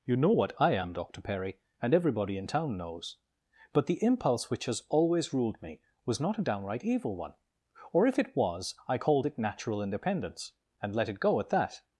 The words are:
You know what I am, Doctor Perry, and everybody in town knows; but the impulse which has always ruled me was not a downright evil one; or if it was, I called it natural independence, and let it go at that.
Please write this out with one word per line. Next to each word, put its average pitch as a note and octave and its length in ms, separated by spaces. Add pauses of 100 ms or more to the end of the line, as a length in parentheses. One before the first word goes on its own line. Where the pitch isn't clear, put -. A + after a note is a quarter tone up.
You B2 120
know C#3+ 160
what C3+ 280
I D#3 140
am, F2+ 220
Doctor - 260
Perry, F#2+ 400 (220)
and A#2+ 120
everybody G#2+ 440
in F#2+ 80
town C#3 320
knows; E2+ 400 (560)
but C#3 120
the - 160
impulse G#3+ 480
which A#2 140
has A#2 240
always E3 460
ruled A#2+ 280
me D#2+ 200 (240)
was B2 160
not G3 160
a G3 60
downright G#2 420
evil A3 300
one; D#2 180 (580)
or F#3 140
if C4 120
it C4 160
was, F#2+ 420 (120)
I B2+ 100
called C3+ 300
it - 140
natural G#2 440
independence, G2+ 720 (300)
and G#2 120
let A2+ 140
it G2+ 100
go F3+ 220
at - 80
that. C#3+ 320 (200)